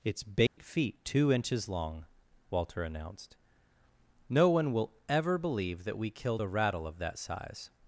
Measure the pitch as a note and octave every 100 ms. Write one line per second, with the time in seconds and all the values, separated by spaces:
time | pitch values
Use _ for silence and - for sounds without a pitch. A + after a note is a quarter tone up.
0 | A2 - G#2+ G2 A#2 - - E3+ B2 -
1 | - C#3 D3 B2+ - B2 G#2 F2+ D#2+ D#2+
2 | D#2+ - _ - _ F2+ E2 - E2 D#2
3 | D#2+ G2 - - _ _ _ _ _ _
4 | _ _ - B2+ F3+ E3 D3+ A2+ A2 _
5 | - D3 E3 F3+ E3+ A#2 F#2 F2 G2 -
6 | A2 - B2+ A2+ G2+ G2+ G#2+ F2+ D#2+ E2
7 | E2 - - F2 - - - _